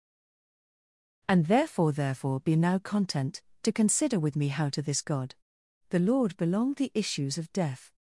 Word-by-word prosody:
And 180 -5 +5
therefore 215 - +3
therefore 135 -1 -2
be 160 +3 +1
now 175 +3 +3
content 180 -8 -2 0.2
to 225 - +2
consider 225 +4 +3
with 155 -3 -1
me 145 -1 +1
how 145 +1 -1
to 150 - -3
this 140 -2 -1
God 135 -5 -5 0.5
the 180 - +2
Lord 220 -1 +2
belonged 210 +11 0
the 270 -3 -2
issues 150 -10 -1
of 165 0 -8
death. 160 -10 -4
170 Hz, 155 wpm, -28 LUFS, 145-210 Hz, 0.5 s, And